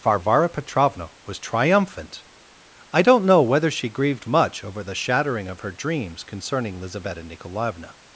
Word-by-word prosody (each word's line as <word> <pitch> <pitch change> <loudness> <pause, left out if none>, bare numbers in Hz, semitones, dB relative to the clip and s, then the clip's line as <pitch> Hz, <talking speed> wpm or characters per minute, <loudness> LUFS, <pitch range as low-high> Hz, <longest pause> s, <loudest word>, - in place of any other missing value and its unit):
Varvara - - +3
Petrovna - - -1 0.2
was - - -8
triumphant. 185 - 0 0.7
I - - +5
don't 250 -3 +7
know 190 -4 +7
whether 145 +6 +2
she 130 - -3
grieved 135 +1 -2
much - - +1
over 105 +1 -10
the 95 -1 -10
shattering 125 -5 -1
of 95 -1 -11
her 100 - -8
dreams 105 - -6
concerning 100 -1 -6
Lizaveta 90 -2 -9
Nikolaevna. 85 +3 -8
115 Hz, 145 wpm, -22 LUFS, 95-145 Hz, 0.7 s, don't